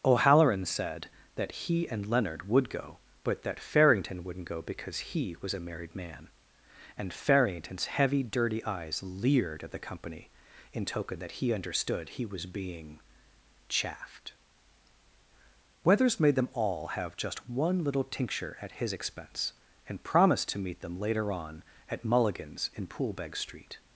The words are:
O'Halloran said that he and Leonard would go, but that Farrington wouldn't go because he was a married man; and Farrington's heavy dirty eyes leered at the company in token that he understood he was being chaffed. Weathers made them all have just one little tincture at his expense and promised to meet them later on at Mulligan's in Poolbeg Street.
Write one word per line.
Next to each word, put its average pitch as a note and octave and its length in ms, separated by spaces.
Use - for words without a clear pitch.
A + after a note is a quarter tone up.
O'Halloran C3 600
said E2 460
that G2+ 160
he E3+ 360
and G#2 200
Leonard F#2+ 400
would A#2+ 240
go, D2+ 260
but - 200
that - 160
Farrington A2 640
wouldn't F2+ 260
go E2 140
because - 480
he A2 300
was F#2+ 120
a F#2+ 60
married E2+ 340
man; F2 360
and F#2+ 160
Farrington's G2 720
heavy C#3 380
dirty A#2 400
eyes F2 400
leered F#2+ 600
at - 60
the - 80
company - 540
in G#2+ 120
token G2 340
that F2 140
he A#2+ 200
understood F2+ 560
he - 160
was F#2+ 220
being E2+ 520
chaffed. - 640
Weathers G#3 360
made D3 160
them B2+ 180
all F#2 340
have F2 280
just - 320
one D#3+ 360
little C3+ 200
tincture - 560
at - 200
his G#2+ 140
expense - 600
and G2+ 160
promised E3+ 460
to G#2+ 100
meet F#2 220
them F2+ 180
later G#2+ 320
on E2 320
at - 140
Mulligan's G#2 680
in G2 140
Poolbeg F#2 480
Street. - 420